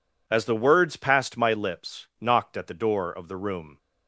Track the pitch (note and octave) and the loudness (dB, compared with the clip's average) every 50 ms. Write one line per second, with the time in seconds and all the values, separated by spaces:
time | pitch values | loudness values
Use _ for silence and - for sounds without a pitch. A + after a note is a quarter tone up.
0 | _ _ _ _ _ _ A2 A2+ A2 - A#2 A2 A#2 C#3 D#3 F3+ F3+ D#3 - - | _ _ _ _ _ _ 0 0 0 0 -2 2 4 4 6 6 4 0 -2 -6
1 | - C3+ C3+ C#3 B2+ - - A2+ A2+ A2+ A2 G#2+ G#2 F#2+ E2+ - - - - - | 2 2 2 2 2 -2 -2 0 0 2 2 0 -2 -4 -6 -6 -12 -18 -18 -18
2 | - _ _ _ A2 A#2 B2 A2+ - _ - G2+ F2 - F2+ E2+ A2+ A2 G#2+ G2+ | -20 _ _ _ 0 2 2 2 0 _ -10 -10 -10 -10 -8 -4 -2 0 0 0
3 | F2+ F2 - - F2 D#2+ F#2+ F#2 G2 G#2 F#2+ F2 D#2 D2+ C#2+ _ _ _ _ _ | -2 -4 -8 -10 -12 -12 -10 -8 -6 -6 -6 -6 -10 -14 -20 _ _ _ _ _
4 | _ | _